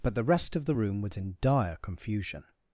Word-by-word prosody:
But 125 - 0
the 120 - +1
rest 175 +7 +3
of 160 -4 -1
the 155 - +2
room 100 -4 0
was 100 -2 -5
in 95 -2 -6
dire 130 -11 +3
confusion. 100 +2 -5
105 Hz, 220 wpm, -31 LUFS, 95-135 Hz, -, rest